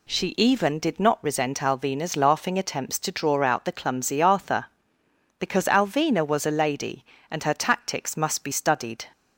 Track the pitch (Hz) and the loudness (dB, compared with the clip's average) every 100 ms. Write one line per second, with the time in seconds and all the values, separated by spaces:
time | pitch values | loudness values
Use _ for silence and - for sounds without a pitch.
0 | - - 185 - 226 262 156 151 165 - | -6 -4 -4 2 2 4 0 0 -2 2
1 | 202 - 147 139 127 139 135 131 139 135 | 2 2 -2 -2 -4 0 0 0 -2 -4
2 | 175 151 139 156 - 185 190 147 131 - | -4 2 4 4 0 -2 -2 -6 -6 -6
3 | - - 156 143 135 120 - - 147 127 | -6 -2 0 2 2 0 -2 -4 -4 -2
4 | 127 143 175 196 - 113 - _ _ _ | -2 2 4 4 0 -4 -4 _ _ _
5 | _ _ _ _ 185 190 - 196 202 277 | _ _ _ _ -2 0 2 2 2 0
6 | 320 196 151 147 151 151 151 143 117 131 | 2 2 2 0 0 0 0 -2 -6 -10
7 | _ - _ 160 151 147 - - - - | _ -20 _ -4 -2 0 -2 -2 -4 -6
8 | - - 143 - - - - 151 117 113 | -6 -4 -4 -4 -6 -2 0 0 -4 -10
9 | - _ _ | -16 _ _